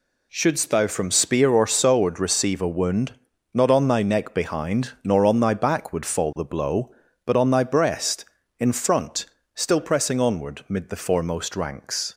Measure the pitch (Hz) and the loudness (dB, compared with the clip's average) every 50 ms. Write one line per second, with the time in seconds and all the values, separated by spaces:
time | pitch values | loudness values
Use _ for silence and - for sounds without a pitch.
0 | _ _ _ _ _ _ - - - 170 151 151 - - - 110 107 101 - - | _ _ _ _ _ _ -10 0 0 0 0 0 -2 0 2 0 2 0 -2 -4
1 | 98 90 - - - - 123 123 135 135 123 113 110 - - - - 131 131 123 | -4 0 0 -2 0 2 2 2 4 4 4 4 2 2 0 2 4 4 4 4
2 | 101 87 82 - 92 90 - - - 101 95 82 92 87 82 87 90 90 92 107 | 2 0 0 -2 -2 -2 0 -2 0 -2 -2 -2 -2 -4 -2 0 0 0 0 -2
3 | 127 131 - _ _ _ _ _ _ _ - 117 127 127 131 139 139 135 123 113 | -2 -4 -8 _ _ _ _ _ _ _ 0 0 4 4 4 4 4 2 2 2
4 | 104 98 107 107 - - _ - 85 - 87 78 76 82 101 123 127 - - _ | 2 2 0 0 -2 -2 _ -4 -4 -4 -4 -6 -4 -2 -2 -2 -4 -6 -10 _
5 | - 98 98 98 101 104 110 117 117 113 107 101 - 131 160 - - - - 82 | -2 2 2 4 4 4 4 4 2 2 0 0 0 0 0 -2 -4 -8 -8 -8
6 | 78 - - - 82 78 76 80 82 - - 80 73 69 78 104 127 - _ _ | -6 -4 -4 -2 -2 -4 -4 -6 -8 -4 -4 -4 -2 0 -2 -2 -4 -4 _ _
7 | _ _ _ _ _ - 120 123 127 131 131 131 127 127 - 151 165 131 80 - | _ _ _ _ _ 0 2 2 2 4 2 2 2 2 2 2 2 0 -2 -4
8 | - - - - - _ _ _ _ _ _ _ 120 123 117 - - - 180 135 | -6 -6 -6 -6 -10 _ _ _ _ _ _ _ 0 0 0 0 0 0 0 0
9 | 80 71 - - - _ _ _ _ _ _ - - - 180 160 156 - 160 139 | 0 -4 -10 -10 -12 _ _ _ _ _ _ -10 -2 0 0 0 2 0 0 0
10 | - - 131 127 123 120 104 85 71 71 71 - - _ 98 95 82 - - - | 0 -2 0 0 2 0 0 -2 -6 -10 -12 -14 -8 _ -6 -6 -4 -6 -10 -8
11 | - - 92 87 85 85 82 82 - - - 98 85 73 69 62 _ - - - | -2 0 0 0 2 -2 -4 -4 -6 -6 -6 -6 -6 -6 -8 -12 _ -8 -8 -8
12 | - - - | -8 -8 -10